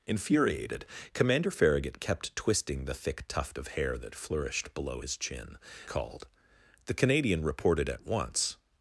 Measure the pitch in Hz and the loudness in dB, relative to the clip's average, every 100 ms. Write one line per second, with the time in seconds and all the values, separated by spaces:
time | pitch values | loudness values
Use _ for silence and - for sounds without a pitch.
0 | - 107 - - 117 76 - - - - | -2 -2 4 4 4 2 -4 -8 -8 -14
1 | - - 123 135 185 - 80 71 67 - | -12 0 2 4 0 4 6 6 0 -6
2 | - 92 - - - 104 - 67 67 - | -4 -4 -4 -2 2 0 0 -4 -4 -4
3 | - - - 78 73 - 67 - 67 62 | -4 -6 -4 -4 -4 -8 -6 -2 -2 -2
4 | 55 - - 78 69 - - - 69 62 | -8 -12 -4 -2 -2 -4 -6 -6 -6 -6
5 | 67 - - 64 55 - - - - - | -6 -6 -6 -8 -12 -16 -18 -16 -6 -4
6 | 55 - - _ _ _ _ _ - - | -4 -8 -16 _ _ _ _ _ -4 4
7 | 135 147 131 82 78 71 92 78 67 60 | 6 6 4 2 2 2 4 4 2 -4
8 | - 110 64 - - - _ _ | -2 -2 0 -2 -2 -6 _ _